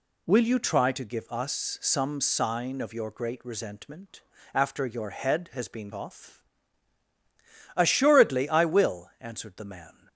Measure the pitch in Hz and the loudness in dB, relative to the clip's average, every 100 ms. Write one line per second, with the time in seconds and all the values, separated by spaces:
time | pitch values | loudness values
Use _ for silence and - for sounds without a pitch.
0 | _ _ - 214 233 254 - 147 127 131 | _ _ 4 4 4 0 2 2 2 -2
1 | 110 117 - 120 135 - - - - 147 | -6 -6 -6 -6 -6 -6 -8 -6 -4 -2
2 | 135 147 - - 117 117 127 135 110 110 | -2 -4 -4 0 -2 -2 -6 -6 -8 -6
3 | 110 - 117 127 123 110 107 104 - 156 | -8 -4 -6 -6 -10 -10 -10 -12 -14 -16
4 | 196 - _ _ - 135 139 - 131 113 | -18 -20 _ _ -4 0 0 0 -4 -4
5 | 107 - 135 160 175 131 117 113 104 98 | -8 -4 -2 -2 -4 -10 -8 -10 -10 -10
6 | 131 - - - _ _ _ _ _ _ | -10 -14 -20 -20 _ _ _ _ _ _
7 | _ _ _ _ _ - - - 170 - | _ _ _ _ _ -20 -8 0 2 4
8 | 285 285 - 131 139 156 170 185 151 90 | 6 8 6 4 2 2 4 4 4 0
9 | 87 _ 123 113 104 - 101 92 80 _ | -12 _ -12 -12 -14 -12 -12 -12 -16 _
10 | _ | _